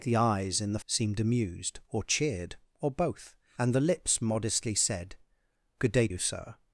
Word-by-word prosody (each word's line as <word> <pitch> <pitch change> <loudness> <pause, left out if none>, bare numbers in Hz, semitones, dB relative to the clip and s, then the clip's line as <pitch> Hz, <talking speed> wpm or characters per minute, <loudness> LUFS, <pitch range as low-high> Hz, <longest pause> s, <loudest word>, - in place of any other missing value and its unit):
The 120 -2 0
eyes 105 -5 +2
in 105 0 -3
the 105 - -2
seemed 110 -2 0
amused, 110 -5 -1
or - - -3
cheered, 115 - 0 0.2
or 145 - 0
both, 150 +1 -4 0.2
and 120 0 +1
the 135 - +4
lips 170 -4 +3
modestly 110 0 0
said: 95 -2 +1 0.6
"Good 130 - +1
day 115 -1 +4
you, 90 - -8
sir." - - -3
115 Hz, 170 wpm, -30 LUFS, 100-125 Hz, 0.6 s, the